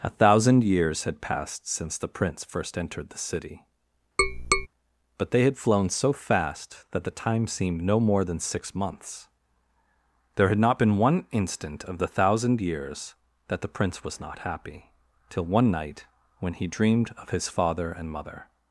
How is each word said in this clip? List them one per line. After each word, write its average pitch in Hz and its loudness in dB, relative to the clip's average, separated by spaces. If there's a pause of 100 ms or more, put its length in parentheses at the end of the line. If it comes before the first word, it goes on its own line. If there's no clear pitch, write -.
A 82 -4
thousand 110 6
years 87 2
had 80 -4
passed - -6
since - -6
the - -6
prince - -4
first - -8
entered - -6
the - -14
city, - -8 (1500)
but - -2
they 123 4
had 131 2
flown 101 2
so 135 0
fast - -4
that 92 -2
the - -6
time 113 -2
seemed 87 -2
no 101 2
more 104 2
than 87 -4
six - -8
months. - -8 (1080)
There 98 4
had 104 2
not 117 4
been 107 4
one 143 2
instant 90 -4
of 90 -10
the 90 0
thousand 110 2
years 73 -6 (320)
that 92 -4
the - -8
prince 95 -2
was - -8
not 78 -10
happy 76 -12 (380)
till 87 -4
one 107 4
night 76 -6 (320)
when 87 -2
he 90 -4
dreamed 110 2
of - -18
his - -4
father 82 0
and 80 -10
mother. 76 -12 (240)